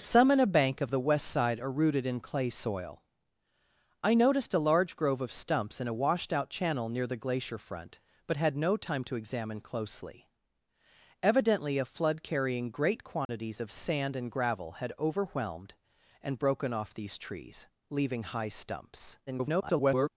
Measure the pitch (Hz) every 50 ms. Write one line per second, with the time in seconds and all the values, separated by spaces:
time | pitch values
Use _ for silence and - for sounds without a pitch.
0 | - - - 233 262 262 277 269 262 202 170 156 139 131 135 - 143 123 131 131
1 | 127 147 147 147 - - - 151 120 120 117 113 123 135 127 143 160 156 139 139
2 | 123 127 123 120 - - - 139 131 123 - - - 117 101 92 90 78 82 -
3 | _ _ _ _ _ _ _ _ _ _ _ _ _ _ _ _ _ _ _ _
4 | - 202 233 226 233 262 277 277 - - - 170 151 156 156 175 190 175 - -
5 | 156 143 135 123 131 113 - - - - 127 127 104 107 - - 123 120 113 113
6 | 131 147 170 175 - - 170 143 135 _ - - 185 165 151 127 117 113 117 123
7 | 127 120 127 113 - 131 127 131 - - 120 104 - - 95 82 85 92 - -
8 | _ _ _ _ _ - 165 143 165 156 135 143 151 175 208 214 - - 156 131
9 | 123 - 135 117 110 - - 120 110 107 110 107 - - - 117 110 104 - -
10 | - 80 - - _ _ _ _ _ _ _ _ _ _ _ _ _ _ _ _
11 | - _ _ _ - 196 214 262 214 226 214 180 147 147 139 139 127 - _ -
12 | 170 156 156 156 - - 165 139 135 131 123 123 120 120 113 - 147 175 220 -
13 | - - - 165 139 127 120 107 113 110 107 - 117 104 - - - - 156 143
14 | 139 139 131 131 123 120 - 135 123 120 113 92 87 82 85 - 127 120 - -
15 | 156 160 151 196 202 175 - 139 117 95 82 85 95 - - _ _ _ _ _
16 | _ _ _ _ - 143 135 117 - 139 139 - - 123 120 110 107 - - -
17 | 104 101 - - - - 104 82 64 - - - - _ _ _ _ _ 147 143
18 | 143 123 127 117 107 - - 117 110 107 - - - - 101 73 - _ - -
19 | - - - _ _ 139 131 127 127 139 156 185 - - 175 147 131 139 135 127
20 | 135 - _